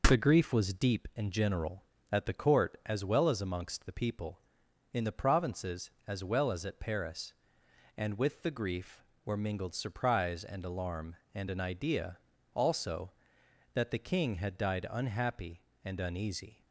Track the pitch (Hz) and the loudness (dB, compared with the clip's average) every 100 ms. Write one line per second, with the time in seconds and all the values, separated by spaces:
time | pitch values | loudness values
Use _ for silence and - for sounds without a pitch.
0 | - 127 139 165 - 117 101 92 127 110 | 8 8 8 6 6 2 2 2 2 2
1 | - - 104 98 104 90 78 92 _ _ | -2 -4 -2 2 2 2 -2 -6 _ _
2 | _ 104 - - 147 143 87 - - 107 | _ -2 0 0 4 4 4 -2 -6 -4
3 | 95 117 165 107 95 90 87 - - - | 2 2 4 0 -2 -4 -4 -10 -10 -4
4 | 120 - 80 82 _ _ _ _ _ 120 | -4 -4 -10 -10 _ _ _ _ _ -4
5 | 110 - 135 160 165 98 95 87 - _ | -2 0 2 2 0 -6 -6 -6 -10 _
6 | - 98 95 117 143 90 95 - - 107 | -8 -8 -2 0 0 -2 -6 -8 -4 -4
7 | 82 78 - _ _ _ _ _ - - | -4 -8 -14 _ _ _ _ _ -20 -6
8 | 107 104 139 - 170 127 98 90 - - | -4 0 0 0 -6 -2 -2 -2 -6 -20
9 | _ _ - 104 104 104 92 - 107 - | _ _ -6 -2 -2 -2 -4 -6 -10 -2
10 | 127 113 87 85 - 95 90 90 90 82 | 2 2 2 -4 -8 -8 -6 -4 -4 -4
11 | 80 82 _ 101 95 95 92 90 147 131 | -8 -12 _ -8 -4 -2 -4 -2 -2 -2
12 | 92 90 _ _ _ - 139 160 - 85 | -4 -12 _ _ _ 0 0 0 -4 -6
13 | 90 _ _ _ _ _ _ 127 120 113 | -8 _ _ _ _ _ _ -2 -2 -4
14 | - 185 143 92 101 92 98 92 - 113 | -2 0 0 0 -4 0 0 0 -2 -4
15 | 131 104 123 - 85 85 _ _ 95 95 | -2 0 -2 -2 -10 -12 _ _ -8 -4
16 | 90 87 107 92 - - _ | -4 -2 -4 -4 -10 -20 _